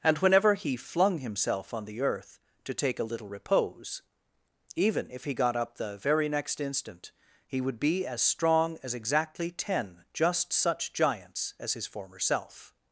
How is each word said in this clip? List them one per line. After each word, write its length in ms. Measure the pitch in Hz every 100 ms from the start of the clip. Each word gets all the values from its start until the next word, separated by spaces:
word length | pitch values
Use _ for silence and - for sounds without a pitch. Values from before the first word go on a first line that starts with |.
And 140 | 160 151
whenever 380 | 185 190 208
he 200 | 208 147
flung 440 | 123 - 165 196 170
himself 540 | 127 101 - 98 -
on 120 | 113
the 160 | 104 107
earth 380 | 135 98 - - _ _
to 80 | -
take 260 | 127 139 123
a 40 |
little 260 | 113 113 104
repose, 720 | 98 - 190 98 - - - _ _ _ _ _ _ _
even 360 | - 208 156 95
if 140 | 123
he 100 | 147
got 220 | 131 123
up 220 | 117 117 -
the 200 | 107 101
very 320 | 143 156 151
next 320 | 147 143 -
instant, 500 | 139 135 - 90 - _ _ _ _
he 140 | 131
would 180 | 131 117
be 260 | 147 185
as 160 | 170 120
strong 560 | - - 165 160 165 165
as 100 | 127
exactly 560 | 120 107 147 160 - 170
ten 540 | 175 - 175 101 87 _
just 380 | - 165 175 -
such 420 | - 170 160 -
giants 600 | - 151 107 92 - - -
as 140 | 117
his 140 | 120 -
former 320 | 107 92 95
self. 540 | - 135 98 - - _ _